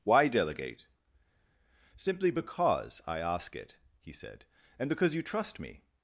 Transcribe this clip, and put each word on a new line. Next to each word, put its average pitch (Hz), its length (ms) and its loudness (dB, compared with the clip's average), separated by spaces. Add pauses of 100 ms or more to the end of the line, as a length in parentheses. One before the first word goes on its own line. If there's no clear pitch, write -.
Why 131 240 6
delegate?" 76 600 -2 (1080)
"Simply 185 340 0
because, 123 760 0
I 80 120 -4
ask 85 380 -2
it," - 220 -14 (220)
he - 120 -14
said. - 320 -14 (340)
"And 135 100 -2
because 160 240 2
you 160 80 -2
trust - 380 -6
me. - 240 -14 (200)